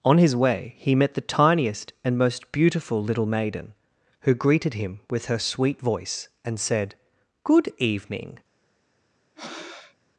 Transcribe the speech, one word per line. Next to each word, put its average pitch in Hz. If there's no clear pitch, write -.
On 139
his 165
way 120
he 135
met 139
the -
tiniest 151
and 123
most 123
beautiful 151
little 110
maiden, 107
who 135
greeted 143
him 104
with 120
her 117
sweet 131
voice -
and 113
said," 104
Good 320
evening 104